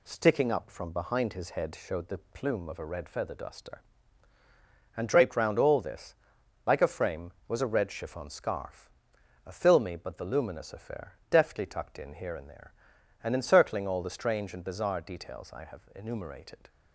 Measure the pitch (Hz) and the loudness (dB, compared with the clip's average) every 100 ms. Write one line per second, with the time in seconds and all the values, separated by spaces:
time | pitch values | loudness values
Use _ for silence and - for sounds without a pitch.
0 | - - 170 156 123 98 - - 85 85 | -18 6 6 6 0 0 -2 -8 -4 -4
1 | 85 123 117 95 85 - 80 - - 90 | -2 0 0 -4 -8 -6 -6 -8 -6 -6
2 | 82 92 - - 139 110 82 73 78 87 | -4 -10 -10 -6 -4 -4 -6 -8 -6 -8
3 | 80 123 101 - - - - - _ _ | -6 -8 -6 -8 -10 -12 -16 -18 _ _
4 | _ _ _ _ _ - - - _ - | _ _ _ _ _ -20 -20 -20 _ -8
5 | 113 175 131 120 110 104 143 143 71 55 | 4 6 6 4 2 4 4 4 0 -10
6 | - _ _ _ _ _ - 143 175 - | -16 _ _ _ _ _ 0 4 4 2
7 | 110 80 87 - - 117 127 107 101 - | -2 -2 -10 -16 -6 -2 2 2 0 -4
8 | - 82 73 - - 85 - - - _ | -10 -10 -12 -8 -4 -4 -6 -16 -20 _
9 | _ _ _ _ - - 180 165 98 85 | _ _ _ _ -20 2 8 8 6 -6
10 | 90 85 92 135 113 78 - - - - | -8 -8 -2 0 -2 -6 -10 -14 -12 -12
11 | - - _ 165 151 - 95 - - - | -12 -20 _ 6 6 -4 -6 -6 -8 -12
12 | 71 73 92 80 71 65 - _ - _ | -12 -8 -8 -8 -10 -18 -20 _ -20 _
13 | _ _ 113 131 - 185 - 104 98 92 | _ _ -2 -2 8 8 8 0 -2 -2
14 | 87 - 117 110 98 92 90 92 104 90 | -4 -4 -2 -2 -4 -8 -8 -4 -4 -4
15 | 82 87 - 58 - 65 80 - - - | -6 -12 -10 -12 -14 -14 -14 -16 -18 -12
16 | 110 117 82 67 - - - _ _ | -8 -6 -8 -12 -16 -20 -20 _ _